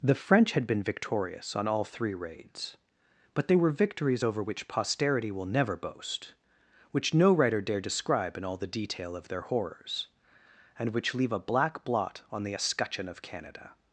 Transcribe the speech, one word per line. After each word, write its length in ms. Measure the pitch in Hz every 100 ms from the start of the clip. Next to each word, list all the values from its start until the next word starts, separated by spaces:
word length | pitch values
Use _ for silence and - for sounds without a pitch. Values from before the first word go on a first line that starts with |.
The 120 | 131
French 380 | 135 - 196 226
had 120 | 147
been 160 | 120 107
victorious 720 | 98 - - 110 90 80 -
on 120 | 107 107
all 160 | 107
three 320 | 101 - 113
raids; 600 | 92 85 80 - - - - _ _ _ _ _
but 120 | - -
they 80 |
were 140 | 180 165
victories 540 | 143 202 - 143 123
over 200 | 117 107
which 240 | 104 101 -
posterity 640 | - 101 - 143 135 110
will 140 | 95
never 320 | 92 123 120 85
boast, 560 | 85 - - - - _ _ _ _ _ _
which 220 | 143 -
no 220 | 160 190
writer 260 | 175 123 110
dare 220 | 98 101
describe 560 | 98 - - 127 90 87
in 60 |
all 120 | 92 95
the 100 | 95
detail 480 | 110 104 - 87
of 140 | 87 -
their 140 | 92
horrors, 680 | - 123 87 - - - - _ _ _ _ - _ -
and 160 | 117
which 200 | 113 -
leave 200 | 127 127
a 120 | 104 -
black 380 | 120 156 -
blot 380 | - 117 92 - _
on 120 | 107
the 100 | 101
escutcheon 560 | 98 - - 123 - 92
of 140 | 85
Canada. 500 | - 85 - - - - _